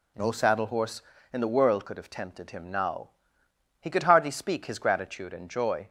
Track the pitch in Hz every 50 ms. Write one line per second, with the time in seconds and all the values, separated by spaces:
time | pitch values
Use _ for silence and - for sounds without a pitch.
0 | _ _ _ - 101 113 113 - - 110 107 110 110 104 123 113 110 110 - -
1 | _ - _ - _ _ - 123 117 110 113 135 135 123 104 98 - - 107 -
2 | 95 - - - 104 90 - - 90 - - 92 82 90 95 98 95 87 - -
3 | - _ _ _ _ _ _ _ _ _ _ _ _ _ _ _ _ 165 147 185
4 | 147 175 175 165 147 147 135 - - 202 175 131 - - 110 - - 117 98 92
5 | 95 - - - 95 87 92 85 90 87 - 123 120 110 92 76 98 -